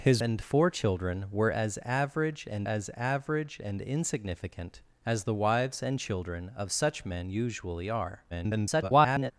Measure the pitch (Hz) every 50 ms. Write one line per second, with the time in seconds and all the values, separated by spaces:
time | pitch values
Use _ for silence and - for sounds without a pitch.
0 | - 139 127 110 113 117 113 104 - - - 143 165 180 - - - 107 92 90
1 | 92 90 90 95 98 98 104 104 110 110 80 - 110 107 101 - - 120 127 135
2 | 143 139 - 160 156 156 151 - - - 107 104 101 104 107 107 98 - - -
3 | 120 127 139 143 139 - 151 151 156 147 - - - 104 101 98 - - 131 151
4 | 170 - - 117 104 95 87 - - 95 - - 90 90 - - - _ _ _
5 | _ 117 117 110 95 117 110 101 104 107 113 120 127 131 - - 131 127 135 131
6 | - - 104 92 87 87 85 85 87 95 120 - 101 92 - - 151 151 - -
7 | - 95 87 90 90 92 95 107 120 120 107 - - 90 85 85 90 101 113 113
8 | 85 87 92 - _ _ 87 87 85 107 107 107 107 101 - 156 - 98 127 147
9 | 151 127 135 - - - _